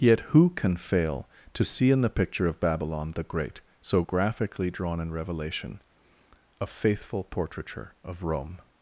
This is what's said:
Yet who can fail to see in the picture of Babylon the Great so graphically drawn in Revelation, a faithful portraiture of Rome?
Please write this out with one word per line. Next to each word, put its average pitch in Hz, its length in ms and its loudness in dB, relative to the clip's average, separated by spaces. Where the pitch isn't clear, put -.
Yet 113 280 6
who 170 180 10
can - 300 0
fail 80 500 -2
to - 100 -2
see 127 280 2
in 135 100 4
the 123 80 2
picture - 380 0
of 82 120 0
Babylon 80 540 -2
the 82 100 -6
Great - 380 -6
so 92 200 2
graphically 92 680 -2
drawn 85 300 -4
in 82 100 -6
Revelation, 80 720 -6
a 98 60 -4
faithful 101 560 -2
portraiture - 800 -8
of 87 180 -12
Rome? 80 400 -6